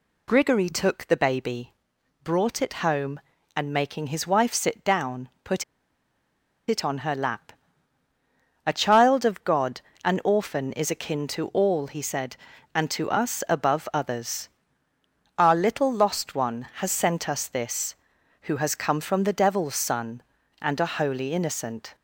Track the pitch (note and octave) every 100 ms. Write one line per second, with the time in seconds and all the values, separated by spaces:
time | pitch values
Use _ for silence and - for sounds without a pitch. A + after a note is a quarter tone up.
0 | _ _ - B3 C#4+ A#3 F3+ - F#3+ -
1 | - D#3+ C3+ C3 B2 A#2+ A#2+ _ _ _
2 | _ _ - F3 A3 - C4+ - E3+ C#3+
3 | C#3 C#3+ _ _ _ - D3 D3 C#3+ -
4 | D3 D#3 F3 G3 A#3+ - F3 - - F#3+
5 | C3 B2+ B2+ _ - F#3+ - _ _ _
6 | _ _ _ _ _ _ - A3 D3+ C#3
7 | D#3 C3+ C3+ A2+ - _ _ _ _ _
8 | _ _ _ _ _ _ - - - A3
9 | B3 C4+ A#3 F#3+ - D#3 C3 A#2+ _ _
10 | F3+ F#3 F#3+ G#3 - C#3+ C3+ - D#3 E3
11 | - D3+ C#3+ - D#3 - G3 E3+ C#3+ D3+
12 | C#3 C#3+ C3 - - - _ D#3+ D#3+ -
13 | - G3+ A#3+ - - E3 C#3 D3 - D3+
14 | C3+ A#2+ A#2 - - _ _ _ _ _
15 | _ _ _ - E3+ E3 G3 - C4+ A3+
16 | G#3 - - C#3 B2 A#2 - - F#3 -
17 | F3+ E3+ - D3 - B2+ A#2 - - -
18 | _ _ _ _ - C#3+ D3+ - - D3+
19 | - F#3+ G3 F#3 G3 G3 D3+ - - B2
20 | A#2 A#2+ _ _ _ _ D3+ C#3+ E3+ -
21 | D3 C3 C3+ E3+ E3 - A#2 A2+ - -